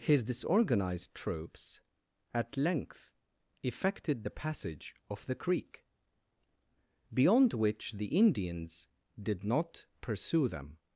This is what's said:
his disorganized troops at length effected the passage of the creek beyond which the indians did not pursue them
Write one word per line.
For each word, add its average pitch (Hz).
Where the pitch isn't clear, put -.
his 143
disorganized 113
troops -
at 117
length 147
effected 131
the 107
passage -
of -
the 127
creek -
beyond 180
which 107
the 104
indians 90
did 98
not 127
pursue 131
them 73